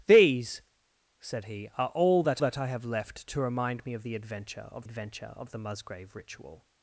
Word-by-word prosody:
"These," 135 - +8 0.6
said 110 - -8
he, 105 0 -10
"are 125 0 0
all 180 +1 +5
that 150 -3 +1
that 145 -2 +1
I 135 -2 -3
have 125 -2 -6
left 110 -2 -6
to 140 - -3
remind 125 -1 -2
me 125 - -8
of 115 -2 -7
the 115 -1 -6
adventure 105 -1 -10
of 115 - -14
adventure 110 -1 -11
of 125 - -14
the 115 - -10
Musgrave 105 -3 -11
Ritual." - - -15
115 Hz, 195 wpm, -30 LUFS, 110-130 Hz, 0.6 s, These